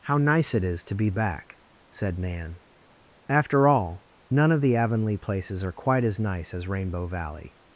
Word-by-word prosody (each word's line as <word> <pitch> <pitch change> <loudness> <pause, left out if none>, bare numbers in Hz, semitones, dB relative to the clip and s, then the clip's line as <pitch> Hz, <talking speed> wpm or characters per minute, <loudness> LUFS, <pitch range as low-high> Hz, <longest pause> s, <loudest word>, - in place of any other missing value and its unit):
"How 145 0 +2
nice 150 -1 +4
it 110 - +1
is 90 -1 -3
to 100 - -6
be 105 +1 0
back!" 100 -6 -4 0.3
said 95 -4 -3
Nan. 85 -2 -7 0.7
"After 140 -1 +5
all, 100 - +2 0.2
none 150 +4 +5
of 160 -3 +3
the 130 -4 +4
Avonlea 110 -2 +1
places 95 -2 -5
are 95 - -4
quite 130 +6 +1
as 110 -4 0
nice 95 -6 -4
as 90 0 -7
Rainbow 95 -2 -4
Valley." 85 -4 -9
100 Hz, 180 wpm, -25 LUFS, 90-130 Hz, 0.7 s, After